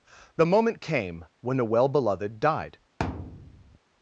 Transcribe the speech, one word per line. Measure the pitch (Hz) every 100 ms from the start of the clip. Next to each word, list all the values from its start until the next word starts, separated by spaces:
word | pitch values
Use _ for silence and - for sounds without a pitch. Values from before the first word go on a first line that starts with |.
| _ - -
The | - 165
moment | 202 226 -
came | - 147 95 82 82 _
when | 117 131
the |
Well | 113 113 139
Beloved | 143 113 95 104 113
died. | 147 147 76 - _ _ - - - - - - - - _ _